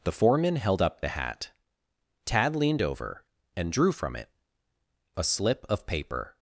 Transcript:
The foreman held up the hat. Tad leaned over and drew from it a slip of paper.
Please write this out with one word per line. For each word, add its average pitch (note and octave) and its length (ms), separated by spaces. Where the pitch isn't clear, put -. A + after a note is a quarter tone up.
The F#2 80
foreman D#3 440
held G2+ 260
up E2+ 200
the C#2+ 100
hat. B1+ 420
Tad C3 300
leaned D3 280
over B1+ 420
and E2+ 160
drew E3+ 200
from B1+ 220
it A#1 140
a E2+ 80
slip A2+ 440
of G#2 160
paper. C#2+ 520